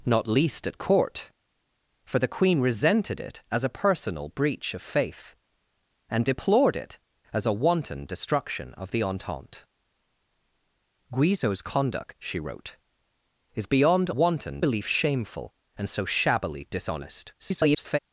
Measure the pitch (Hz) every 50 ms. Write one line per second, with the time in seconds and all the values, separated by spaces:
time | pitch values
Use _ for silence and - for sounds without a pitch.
0 | - 123 120 113 - 107 110 131 165 156 - - - 92 - _ - - 196 180
1 | - - _ - - - _ _ _ _ _ _ _ _ _ _ _ _ _ _
2 | _ - - 127 131 120 - - 190 185 180 147 123 127 117 107 131 156 202 233
3 | 190 - 104 - - - - - _ _ 107 120 117 127 - - - 202 185 -
4 | - 107 87 76 73 76 _ - 143 151 123 - - - - 87 - - - 151
5 | 127 80 76 - - - - _ _ _ _ _ _ _ _ _ _ _ _ _
6 | _ _ 117 113 117 135 131 - - - 202 247 285 196 - 76 62 - - _
7 | _ _ _ _ _ _ - 107 - 120 101 104 127 165 175 170 143 - 76 69
8 | 71 71 92 - - - 151 143 - - - - 73 64 - - 95 95 - 117
9 | 107 95 95 95 - - 80 67 - - - - - _ _ _ _ _ _ _
10 | _ _ _ _ _ _ _ _ _ _ _ _ _ _ _ _ _ _ _ _
11 | _ _ 123 127 143 180 202 - - 110 98 - - - - 139 139 131 - -
12 | - - - _ - - - 82 76 73 57 - _ - - _ _ _ _ _
13 | _ _ _ _ _ _ _ _ _ _ _ 117 104 _ 139 131 139 156 180 190
14 | 185 175 - 120 160 175 170 147 - - 69 143 151 147 117 104 - - - -
15 | - 151 139 127 107 - - - 60 - _ _ _ _ _ - 101 98 - -
16 | 98 - - - - 147 123 - - 85 73 71 71 _ - 90 - - 82 73
17 | 69 - - - - - _ _ - - - - 165 147 147 - - - - 147
18 | _ _